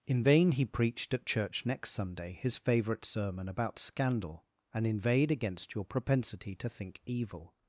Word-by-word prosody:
In 125 -4 +1
vain 155 +7 +8
he 135 -1 +2
preached 115 +1 -1
at 125 - -3
church 110 +2 -1
next 130 +2 -1
Sunday 90 -3 -3
his 125 +6 -1
favourite 115 -2 +1
sermon 95 -3 -2
about 110 +4 -3
scandal, 110 - -1 0.3
and 110 0 -1
inveighed 120 +7 +3
against 100 - -2
your 105 - -4
propensity 125 -3 -1
to 120 - -5
think 100 -5 -11
evil. 100 -8 -6
115 Hz, 165 wpm, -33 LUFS, 95-125 Hz, 0.3 s, vain